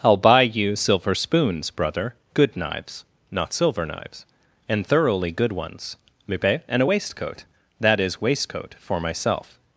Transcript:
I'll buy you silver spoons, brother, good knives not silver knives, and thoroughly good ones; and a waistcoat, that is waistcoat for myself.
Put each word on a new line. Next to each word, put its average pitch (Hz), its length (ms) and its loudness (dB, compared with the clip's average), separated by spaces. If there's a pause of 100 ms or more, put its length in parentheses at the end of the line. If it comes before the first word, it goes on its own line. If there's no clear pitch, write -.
I'll 107 140 8
buy 113 240 8
you 107 340 0
silver 98 400 0
spoons, 104 560 -2
brother, 87 440 -4 (180)
good 143 220 4
knives - 500 -8 (260)
not 90 220 -4
silver 117 320 -2
knives, - 400 -14 (420)
and 104 180 -2
thoroughly 110 460 0
good 110 220 -2
ones; - 440 -10 (720)
and 123 140 0
a 131 40 4
waistcoat, - 600 -4 (360)
that 107 200 4
is 92 220 -2
waistcoat - 580 -4
for 92 200 -4
myself. 85 600 -4 (160)